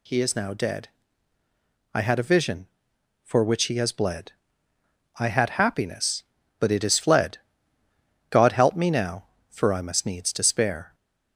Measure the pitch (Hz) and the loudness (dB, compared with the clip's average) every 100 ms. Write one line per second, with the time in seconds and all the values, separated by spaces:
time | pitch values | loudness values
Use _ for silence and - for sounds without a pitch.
0 | - 127 127 117 98 104 117 101 - _ | -2 -2 0 -2 -4 -4 -4 -4 -12 _
1 | _ _ _ _ _ _ _ _ _ 110 | _ _ _ _ _ _ _ _ _ -4
2 | 107 120 120 175 147 90 95 _ _ _ | 0 0 4 2 2 -6 -10 _ _ _
3 | _ _ - 123 107 113 - 120 117 - | _ _ -2 0 2 0 0 -2 -4 -2
4 | 101 82 - _ _ _ _ _ _ _ | -4 -4 -12 _ _ _ _ _ _ _
5 | _ - 117 104 117 - 214 - 95 - | _ -6 -2 0 0 2 0 0 -8 -6
6 | - - _ _ _ _ 110 104 104 - | -6 -6 _ _ _ _ 0 0 0 0
7 | - 156 87 - _ _ _ _ _ _ | 2 2 2 -10 _ _ _ _ _ _
8 | _ _ _ 117 120 127 127 170 175 147 | _ _ _ 4 4 6 2 4 0 0
9 | 90 90 _ _ _ - 110 92 87 85 | -2 -8 _ _ _ -2 0 0 -4 -4
10 | 110 90 - - 92 - 110 80 - _ | -4 -6 -6 0 0 0 -2 -4 -14 _
11 | _ _ _ | _ _ _